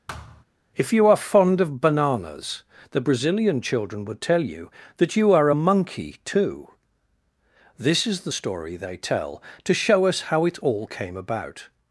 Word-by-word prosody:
If - - -2
you 220 -2 +6
are 210 -1 +8
fond 185 -2 +4
of 145 -9 -1
bananas 140 - -1 0.3
the 140 - -1
Brazilian 150 - +1
children 105 -1 -4
would 110 0 -11
tell 170 0 +2
you 85 - -10 0.3
that 175 +1 +1
you 215 -2 +5
are 150 -4 +6
a 145 - +5
monkey, 165 - 0
too. - - -2 1.1
This 165 +3 +2
is 195 -5 -3
the 155 -7 -6
story 85 - -6
they 90 -1 -10
tell - - -5 0.2
to 185 - +2
show 190 +1 +4
us 185 - 0
how 160 +1 0
it 175 - -3
all 105 +1 -2
came 95 -2 -10
about. 95 - -8
155 Hz, 160 wpm, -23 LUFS, -, 1.1 s, are